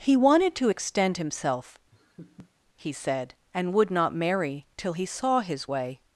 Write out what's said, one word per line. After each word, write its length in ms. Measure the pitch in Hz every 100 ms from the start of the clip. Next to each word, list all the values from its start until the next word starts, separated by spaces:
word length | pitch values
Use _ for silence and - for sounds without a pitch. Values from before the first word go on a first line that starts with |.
"He 140 | - 269
wanted 380 | 262 320 370
to 140 | - 247
extend 500 | - - - 190 175
himself," 600 | 156 - 143 127 - - _ _ _ - 170 - - _ _ _
he 160 | 160
said, 420 | 135 - 135 127 - _
"and 180 | 180 180
would 180 | 196 208
not 240 | 180 165
marry 520 | 165 165 190 151 143 _ -
till 160 | 190
he 160 | 165 185
saw 320 | - 262 254
his 320 | 185 139 -
way." 320 | 135 127 135 _